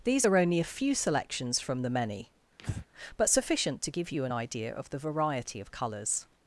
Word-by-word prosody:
These 255 +1 +4
are 200 -4 +7
only 175 -2 +5
a 165 - -4
few 275 0 +1
selections 135 - +1
from 130 -2 -3
the 125 - -2
many, 115 -5 -3 0.9
but 220 - +3
sufficient 265 - +4
to 160 - -2
give 175 +3 -5
you 140 -4 -2
an 125 - -3
idea 115 -1 -4
of 135 - -10
the 145 - -6
variety 150 -7 -2
of 100 - -14
colors. 105 -4 -2
140 Hz, 195 wpm, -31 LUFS, 120-175 Hz, 0.9 s, are